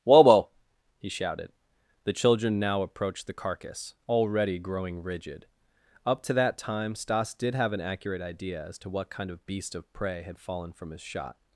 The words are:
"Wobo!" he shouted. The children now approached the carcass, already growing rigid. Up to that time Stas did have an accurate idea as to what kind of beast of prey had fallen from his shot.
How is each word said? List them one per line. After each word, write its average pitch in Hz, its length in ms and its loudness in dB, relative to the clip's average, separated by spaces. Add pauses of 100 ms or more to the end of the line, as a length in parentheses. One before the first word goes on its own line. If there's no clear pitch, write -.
"Wobo!" 127 440 10 (480)
he 101 120 -12
shouted. - 420 -6 (520)
The 104 100 -2
children 113 460 4
now 101 220 0
approached 95 460 -6
the - 60 -10
carcass, - 600 -8 (160)
already 107 480 0
growing 90 460 -6
rigid. 85 420 -10 (600)
Up 127 180 0
to - 100 -4
that 127 240 2
time 107 380 -4
Stas 110 400 -4
did 123 180 -4
have 120 200 0
an 98 80 -6
accurate 92 400 -6
idea 87 460 -8
as - 120 -16
to 98 100 -14
what 95 220 -6
kind 95 180 -10
of 87 160 -14
beast 98 300 -8
of 82 180 -12
prey 90 300 -6
had 87 160 -14
fallen 87 340 -8
from 82 180 -14
his 80 100 -14
shot. 67 360 -10 (180)